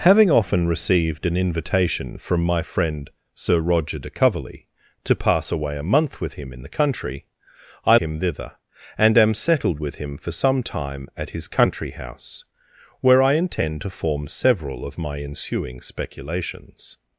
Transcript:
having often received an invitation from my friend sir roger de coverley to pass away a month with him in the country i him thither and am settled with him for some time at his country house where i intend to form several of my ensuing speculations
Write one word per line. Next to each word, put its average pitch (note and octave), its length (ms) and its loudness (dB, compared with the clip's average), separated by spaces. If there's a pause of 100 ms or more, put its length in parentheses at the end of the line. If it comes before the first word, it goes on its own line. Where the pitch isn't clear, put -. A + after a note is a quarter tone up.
having G3+ 300 6
often F#2+ 360 2
received E2 600 2
an E2+ 100 0
invitation E2+ 800 -2
from E2+ 260 0
my E2+ 200 0
friend D#2 480 -4 (240)
sir - 240 2
roger E2 400 0
de C2 100 -10
coverley F#2 560 -2 (380)
to A#2 120 2
pass E2+ 360 0
away D2 260 -2
a D2 60 -6
month C3+ 360 0
with E2 140 -4
him C#2 180 -10
in B1 120 -12
the - 120 -14
country F#2+ 500 -2 (600)
i A2+ 120 6
him D#2 240 0
thither E2 320 -4 (440)
and A2 220 6
am A2 160 6
settled G#2+ 440 2
with D2 180 -4
him C#2+ 200 -6
for - 140 -6
some C3+ 320 2
time C#2 520 -6
at D#2 140 -6
his - 180 -6
country F2+ 440 0
house - 520 -10 (580)
where B2+ 200 6
i C3+ 120 4
intend G#2+ 500 -2
to F#2+ 80 -4
form D2 360 -2
several D2+ 560 0
of C#2 140 -8
my D2 220 -4
ensuing C#2+ 600 -4
speculations - 1160 -8 (220)